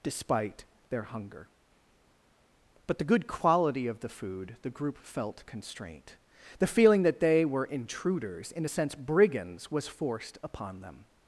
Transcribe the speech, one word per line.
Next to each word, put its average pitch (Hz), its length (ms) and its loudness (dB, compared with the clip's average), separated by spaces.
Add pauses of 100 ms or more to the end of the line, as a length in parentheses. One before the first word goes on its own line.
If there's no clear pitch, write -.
Despite 113 600 -4 (240)
their 117 140 -4
hunger 104 460 -12 (1400)
but 160 60 0
the 170 80 -2
good 190 200 4
quality 156 640 2
of 113 140 -4
the 113 80 -8
food 95 540 -8
the 135 60 -4
group 143 280 -6
felt - 480 -8
constraint. - 720 -14 (420)
The 185 80 4
feeling 214 360 8
that 165 180 4
they 160 240 6
were 135 180 0
intruders, 120 880 -4
in 165 140 -6
a 156 40 -2
sense 147 280 -4
brigands, 135 760 2
was 147 180 -4
forced - 540 -6
upon 95 400 -10
them. 90 240 -16 (220)